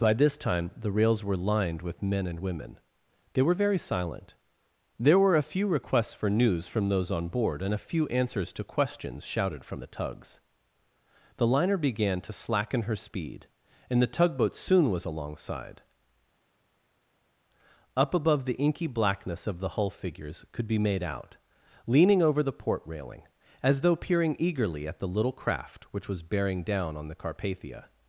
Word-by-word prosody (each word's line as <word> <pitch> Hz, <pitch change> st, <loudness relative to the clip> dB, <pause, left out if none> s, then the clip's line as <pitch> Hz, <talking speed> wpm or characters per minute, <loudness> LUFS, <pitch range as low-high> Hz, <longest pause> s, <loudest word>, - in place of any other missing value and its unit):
By 110 Hz, -1 st, +6 dB
this 145 Hz, +5 st, +4 dB
time 85 Hz, -, -1 dB
the 110 Hz, -3 st, -3 dB
rails 110 Hz, +1 st, +3 dB
were 100 Hz, -1 st, -1 dB
lined 90 Hz, -3 st, 0 dB
with 85 Hz, 0 st, -7 dB
men 100 Hz, -1 st, 0 dB
and 85 Hz, -2 st, -6 dB
women. 90 Hz, -4 st, -6 dB, 0.5 s
They 130 Hz, -, +4 dB
were 170 Hz, +6 st, +5 dB
very 205 Hz, +1 st, +2 dB
silent. 90 Hz, -, -4 dB, 0.6 s
There 150 Hz, +11 st, +7 dB
were 195 Hz, -3 st, +6 dB
a 150 Hz, -, +4 dB
few 195 Hz, +7 st, -2 dB
requests 130 Hz, -, +1 dB
for 105 Hz, -, -2 dB
news 100 Hz, -5 st, +2 dB
from 105 Hz, -3 st, -1 dB
those 95 Hz, -2 st, 0 dB
on 85 Hz, 0 st, -1 dB
board 110 Hz, +4 st, -1 dB
and 95 Hz, +1 st, -1 dB
a 105 Hz, -, -4 dB
few 160 Hz, -2 st, +1 dB
answers 125 Hz, -7 st, -1 dB
to -, -, -5 dB
questions -, -, -3 dB
shouted -, -, -2 dB
from -, -, -9 dB
the -, -, -11 dB
tugs. -, -, -7 dB, 1.0 s
The 115 Hz, -, +3 dB
liner 175 Hz, +11 st, +3 dB
began 110 Hz, -, 0 dB
to 110 Hz, -, -10 dB
slacken 115 Hz, +3 st, -1 dB
her 110 Hz, +1 st, -2 dB
speed, 105 Hz, -, -8 dB, 0.4 s
and 125 Hz, -1 st, +4 dB
the 125 Hz, -, +2 dB
tugboat 170 Hz, -1 st, +3 dB
soon 175 Hz, -, +5 dB
was 90 Hz, -1 st, -2 dB
alongside. 75 Hz, -2 st, -7 dB, 2.1 s
Up 135 Hz, +2 st, +3 dB
above 155 Hz, -5 st, +3 dB
the 125 Hz, -1 st, -2 dB
inky 150 Hz, +4 st, +1 dB
blackness 100 Hz, -, -1 dB
of 95 Hz, -5 st, -4 dB
the 95 Hz, 0 st, -5 dB
hull 100 Hz, -2 st, +1 dB
figures 75 Hz, -5 st, -9 dB
could 120 Hz, -2 st, -5 dB
be 110 Hz, 0 st, +1 dB
made 100 Hz, -3 st, +1 dB
out, 85 Hz, -, -8 dB, 0.5 s
leaning 175 Hz, +10 st, +7 dB
over 150 Hz, -2 st, +4 dB
the 135 Hz, -2 st, -2 dB
port -, -, -3 dB
railing, 75 Hz, -5 st, -11 dB, 0.4 s
as 135 Hz, +1 st, +3 dB
though 175 Hz, 0 st, +6 dB
peering 170 Hz, -2 st, +1 dB
eagerly 110 Hz, -, -1 dB
at 85 Hz, -, -8 dB
the 95 Hz, -, -4 dB
little 110 Hz, +7 st, 0 dB
craft -, -, -4 dB
which -, -, -7 dB
was 95 Hz, -4 st, -5 dB
bearing 95 Hz, -1 st, -1 dB
down 90 Hz, -6 st, -2 dB
on 75 Hz, 0 st, -8 dB
the 80 Hz, -, -10 dB
Carpathia. 95 Hz, +3 st, -7 dB
110 Hz, 175 wpm, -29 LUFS, 90-140 Hz, 2.1 s, There